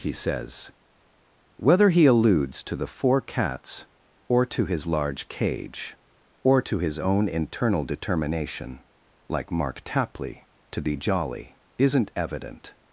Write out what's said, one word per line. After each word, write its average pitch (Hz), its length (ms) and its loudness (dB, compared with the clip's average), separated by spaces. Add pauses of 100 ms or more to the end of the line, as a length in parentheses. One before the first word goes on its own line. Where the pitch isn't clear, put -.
he 76 100 -2
says. 64 600 -6 (840)
Whether 180 340 4
he 165 140 6
alludes 107 580 4
to - 120 -6
the 69 120 -4
four 131 340 0
cats, - 640 -6 (440)
or 123 180 4
to - 180 -2
his 80 220 -2
large 73 420 -2
cage, 58 680 -6 (480)
or 131 180 6
to 110 180 -4
his 80 200 -2
own 95 300 2
internal 82 560 -2
determination, 76 960 -4 (480)
like 71 240 -4
Mark 76 320 -2
Tapley, - 640 -4 (240)
to 85 100 -4
be 73 140 -2
jolly, 69 600 -4 (200)
isn't 127 380 2
evident. 71 580 -8 (200)